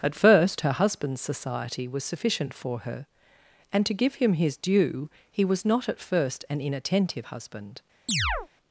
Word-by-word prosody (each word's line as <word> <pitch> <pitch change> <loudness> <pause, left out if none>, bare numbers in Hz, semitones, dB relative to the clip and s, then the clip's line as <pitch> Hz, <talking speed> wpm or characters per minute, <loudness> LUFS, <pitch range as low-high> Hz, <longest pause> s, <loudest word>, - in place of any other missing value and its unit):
At 145 +1 0
first 195 0 +7
her 145 - +2
husband's 145 -6 -1
society 125 -3 -5
was 135 +2 -6
sufficient 170 - -2
for 125 -2 -6
her; 125 +4 -9 0.7
and 200 +2 +2
to 220 - 0
give 260 +7 0
him 240 -7 +3
his 155 -4 0
due, 165 -4 +1 0.2
he 200 - +1
was 190 -1 0
not 230 +4 +1
at - - -3
first 150 -8 -2
an 145 +1 -3
inattentive 145 - -2
husband. 105 -3 -13
150 Hz, 160 wpm, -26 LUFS, 130-195 Hz, 0.7 s, first